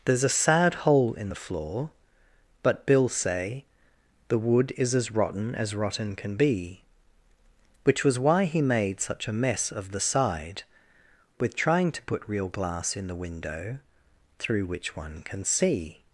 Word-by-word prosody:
There's 130 0 +3
a 135 - +5
sad 170 +6 +5
hole 135 -9 +4
in 105 -3 -8
the 95 - -8
floor, 110 - -6 0.7
but - - +1
Bill 135 -3 +6
say 100 +3 -2 0.6
the 120 - +3
wood 120 +3 +2
is 130 -3 0
as 125 -2 +1
rotten 105 +3 -2
as 110 -2 -3
rotten 105 0 -3
can 100 0 -8
be: 95 -8 0 1.0
Which 135 -1 +4
was 135 -3 +3
why 160 +9 +5
he 165 -2 0
made 110 -8 +1
such - - -3
a 110 - -4
mess 120 -1 0
of 100 -2 -9
the 100 - -5
side 90 - 0 0.8
with - - -1
trying 170 +2 +3
to - - -8
put - - -5
real 100 -3 -3
glass 90 -2 -3
in 100 -1 -7
the 90 - -8
window, 85 - -8 0.6
through 105 -4 -1
which 90 -1 -7
one 80 +1 -12
can 95 +4 -9
see. 90 - +1
110 Hz, 165 wpm, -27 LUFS, 95-135 Hz, 1.0 s, Bill